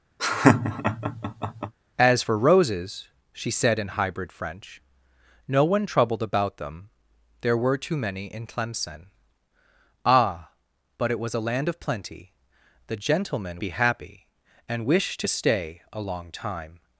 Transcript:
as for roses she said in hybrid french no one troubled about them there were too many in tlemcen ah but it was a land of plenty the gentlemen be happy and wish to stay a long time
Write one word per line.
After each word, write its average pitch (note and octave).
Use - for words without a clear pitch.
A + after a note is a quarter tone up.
as B2
for A2
roses A#2
she -
said A2+
in G2+
hybrid F#2+
french F2+
no C3+
one G3+
troubled A#2
about G2+
them D#2+
there A#2+
were B2+
too D#3
many G2
in A2+
tlemcen G2+
ah G#2+
but A#2+
it A#2
was A2+
a A#2
land B2
of E3
plenty -
the A2+
gentlemen G#2
be F#2
happy A#2
and A#2
wish E3+
to G3+
stay F2+
a G#2+
long F2+
time E2+